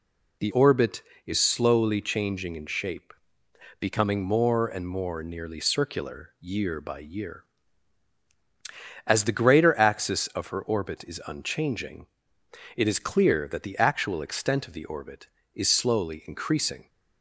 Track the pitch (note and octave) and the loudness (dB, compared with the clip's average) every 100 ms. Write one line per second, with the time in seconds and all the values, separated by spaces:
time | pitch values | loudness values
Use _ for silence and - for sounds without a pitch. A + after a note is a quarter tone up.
0 | _ _ _ _ G#2 B2 C#3 B2+ A2+ - | _ _ _ _ 0 6 6 8 2 0
1 | _ - - E2+ - - A#2+ A#2 A2 G#2 | _ -18 -4 0 2 4 4 4 4 0
2 | - G#2+ G2+ F#2+ F#2 D#2+ D2+ - G2 E2+ | -2 -2 -2 -4 -6 -8 -6 -6 -6 -8
3 | _ - _ _ _ _ - - G2 - | _ -20 _ _ _ _ -20 -6 -4 0
4 | G#2 G2+ F#2+ A2 A#2+ A#2 A2+ G2 F2+ F#2 | 0 0 0 2 2 2 0 -4 -6 -4
5 | F2+ E2 E2 E2+ E2 D#2+ - - C#3+ - | -4 -6 -8 -8 -10 -4 -2 0 -2 -4
6 | C#2 B1+ D2+ _ F2 G2+ F#2+ D#2 C#2+ C#2+ | -8 -12 -18 _ -6 -4 -2 -4 -8 -12
7 | D2+ F#2+ F#2 - _ _ _ _ _ _ | -10 -8 -10 -12 _ _ _ _ _ _
8 | _ _ _ _ _ _ - - - - | _ _ _ _ _ _ -14 -14 -20 -12
9 | - G#2+ A2 G2+ A#2 C#3+ E3+ - G#2+ G#2 | 2 4 4 4 6 8 6 6 4 4
10 | - F#2 - F2+ - F#2+ - G#2+ F#2+ D#2+ | -2 -2 -2 -6 -6 -6 -2 -2 -2 -10
11 | - E2+ - C#2+ - - D#3 A2+ D2+ - | -10 -12 -10 -10 -6 -4 -2 -4 -8 -14
12 | - _ _ _ _ - - - G#2+ G2+ | -20 _ _ _ _ -20 -14 0 2 2
13 | - G3 F#3 D#2 C#2+ - G2+ F#2+ A#2+ - | 0 2 4 2 -2 -8 -6 0 0 2
14 | - E2+ C#2+ - - C#3 - D#2 D2+ D2+ | -4 -4 -4 -4 -2 -2 -4 -12 -10 -10
15 | C2+ C#2 - _ _ - G2 - B2 A2+ | -10 -16 -20 _ _ -2 2 2 4 0
16 | E2 D#2 - - - D#3 - - _ _ | 0 -6 -10 -10 -2 0 0 -6 _ _
17 | _ _ | _ _